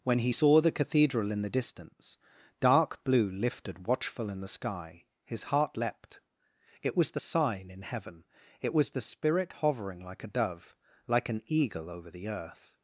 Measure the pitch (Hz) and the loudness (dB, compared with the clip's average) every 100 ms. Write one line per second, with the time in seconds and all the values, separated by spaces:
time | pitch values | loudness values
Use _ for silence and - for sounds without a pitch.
0 | - 120 120 120 151 156 160 - 139 151 | 2 0 2 4 6 8 6 0 0 4
1 | 151 120 104 104 104 127 120 - 80 _ | 4 2 -2 -2 0 0 -2 -4 -18 _
2 | - - _ - - _ 127 139 160 - | -8 -8 _ -20 -20 _ 4 4 2 -4
3 | - 127 101 95 120 - - - 92 127 | 2 2 2 0 -4 -4 -12 -8 -2 -2
4 | - - 107 98 95 - 117 92 82 87 | -2 -6 -8 -6 -6 -4 -4 -6 -10 -16
5 | _ _ _ 113 - 143 151 - 117 - | _ _ _ -4 0 0 0 -2 -4 -6
6 | - - _ _ _ _ _ _ 135 180 | -20 -20 _ _ _ _ _ _ -2 0
7 | 160 143 - 165 143 98 95 92 95 117 | 0 0 0 0 0 -2 -8 -12 -6 -6
8 | 101 82 _ _ - _ 120 156 139 131 | -8 -16 _ _ -20 _ -2 0 0 -2
9 | - - 156 170 180 - 151 127 98 90 | -6 -2 0 0 -2 -2 -2 0 -8 -8
10 | 90 92 107 123 104 87 - _ _ _ | -12 -10 -6 -2 -2 -2 -16 _ _ _
11 | - 120 - 110 - 156 127 82 82 87 | -2 0 0 -6 -2 0 0 -2 -8 -10
12 | 82 90 104 101 82 - - _ | -12 -10 -6 -6 -8 -14 -20 _